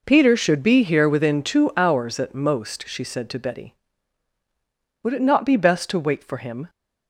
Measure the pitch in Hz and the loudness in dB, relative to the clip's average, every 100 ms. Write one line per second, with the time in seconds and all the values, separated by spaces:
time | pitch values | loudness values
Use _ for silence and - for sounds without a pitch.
0 | - 294 262 233 - 147 131 254 190 160 | 4 6 6 2 2 2 4 2 4 2
1 | 151 147 151 147 143 294 294 - 180 135 | 2 2 0 0 0 0 0 0 0 0
2 | 120 - 131 131 143 135 107 - - - | -2 -6 -8 -4 -2 -2 -6 -14 -14 -12
3 | 123 131 117 127 123 120 - _ _ _ | -10 -10 -10 -8 -10 -10 -18 _ _ _
4 | _ _ _ _ _ _ _ _ _ _ | _ _ _ _ _ _ _ _ _ _
5 | 226 254 262 294 247 262 175 175 - 185 | -6 -2 0 0 2 2 2 0 -4 -4
6 | 151 139 - 127 120 117 170 _ _ _ | -2 -4 -6 -10 -10 -10 -12 _ _ _